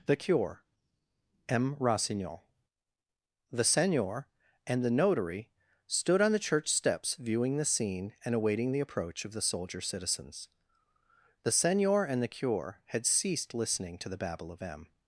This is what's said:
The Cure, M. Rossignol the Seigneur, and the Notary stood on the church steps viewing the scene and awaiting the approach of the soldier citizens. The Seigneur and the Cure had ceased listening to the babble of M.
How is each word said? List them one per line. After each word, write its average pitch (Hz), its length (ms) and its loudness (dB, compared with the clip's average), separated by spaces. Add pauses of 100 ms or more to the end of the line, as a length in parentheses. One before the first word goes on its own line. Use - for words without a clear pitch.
The 143 80 6
Cure, 117 480 0 (840)
M. 131 320 2
Rossignol 101 640 0 (1080)
the 117 140 0
Seigneur, 139 640 2 (380)
and 123 180 2
the 120 60 4
Notary 120 600 2 (360)
stood - 340 2
on 214 100 6
the 214 80 2
church 151 300 0
steps - 460 0
viewing 120 420 0
the 151 80 0
scene 98 480 -2 (100)
and 120 120 0
awaiting 110 360 2
the 139 80 0
approach 92 460 -4
of 104 80 -12
the 110 80 -6
soldier 90 400 -4
citizens. 85 680 -6 (920)
The - 80 0
Seigneur 196 540 4
and 131 160 0
the 120 60 0
Cure 95 600 -4
had 113 200 -2
ceased - 480 0
listening 95 440 -2
to - 100 -10
the 92 80 -6
babble 82 340 -6
of 90 100 -12
M. 80 280 -10 (180)